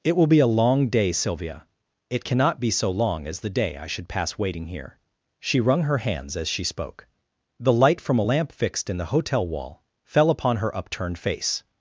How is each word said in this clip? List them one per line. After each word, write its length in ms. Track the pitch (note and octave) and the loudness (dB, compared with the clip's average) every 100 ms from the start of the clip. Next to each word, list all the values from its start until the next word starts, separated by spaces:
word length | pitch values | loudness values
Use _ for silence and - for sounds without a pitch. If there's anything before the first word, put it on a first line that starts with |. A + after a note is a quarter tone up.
"It 120 | D#3+ | 0
will 120 | E3+ D#3 | 2 6
be 120 | D#3 | 6
a 80 | B2 | 6
long 420 | A2 A#2 C3+ C3 | 4 4 4 2
day, 220 | A2+ G2 | 2 2
Sylvia." 560 | E2+ - E2 E2 D2 _ _ _ _ _ | 0 -4 -4 -8 -10 _ _ _ _ _
"It 160 | B2 | -8
cannot 380 | - B2+ C#3+ D#3 | 0 2 2 0
be 100 | A#2 | -2
so 180 | - G#2 | 0 -2
long 380 | F#2 A2+ D#2+ D2 | 0 -2 -2 -6
as 140 | E2+ | -8
the 80 | A2 | -4
day 260 | F#2+ G2 | -2 -4
I 100 | C#2+ | -6
should 220 | D#2+ - F2 | -10 -10 -6
pass 300 | G2 E2 - | -4 -4 -2
waiting 300 | G2 E2+ E2 | -4 -4 -8
here." 300 | E2+ B1+ _ _ _ _ _ | -10 -12 _ _ _ _ _
She 180 | - C3 | -2 2
wrung 220 | A2+ D3+ | 2 2
her 160 | D3 C#3 | 0 -2
hands 400 | A#2 D#2 C#2+ E2 | -2 -4 -6 -6
as 100 | E2 | -6
she 160 | - | -4
spoke. 420 | F2 - D2 - _ _ _ _ _ _ | -6 -6 -10 -12 _ _ _ _ _ _
The 140 | B2 | 2
light 260 | A#2 C3+ E3+ | 6 4 4
from 180 | - B2 | 0 2
a 80 | |
lamp 300 | G#2 C#3 D#3+ | 2 0 -2
fixed 380 | - G#2+ - - | -2 -4 -2 -6
in 80 | F2+ | -4
the 100 | E2+ | -2
hotel 380 | C#3+ D3 B2+ F2+ | -2 0 -2 -2
wall 360 | D2+ C2 - _ _ | -4 -8 -14 _ _
fell 260 | _ - D#3+ | _ 2 4
upon 280 | D3+ B2 A2+ | 2 0 0
her 180 | G#2+ G2 | -2 -4
upturned 400 | - - F2+ F2 | -8 -6 -6 -2
face. 460 | - D#2+ - - _ _ | -4 -2 -4 -6 _ _